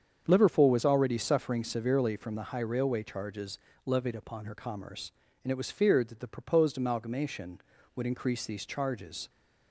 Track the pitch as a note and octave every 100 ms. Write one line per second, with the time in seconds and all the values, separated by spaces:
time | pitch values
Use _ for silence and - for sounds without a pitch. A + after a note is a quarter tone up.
0 | _ _ - F#3+ G#3+ - C#3+ A#2+ C#3+ C#3
1 | C3 A#2+ - C#3 - A#2+ A2 A#2 A#2 C3+
2 | A#2+ G#2 A2+ A2 G2 B2+ A2+ A#2+ C3+ A#2
3 | G#2+ G2+ G2+ G#2 G2 - _ _ - B2+
4 | B2 A2 - A2+ G#2+ G#2+ - G#2 F#2 F#2+
5 | - _ _ _ B2+ C3 B2+ - G#3 D3+
6 | A#2 A2+ A#2 - - E3 D#3 C3 B2 A#2
7 | A2+ B2 D3 - F2+ F2 _ _ _ -
8 | B2 B2 C3 A#2+ - G#2 - - C3+ A#2
9 | F2 - - _ _ _ _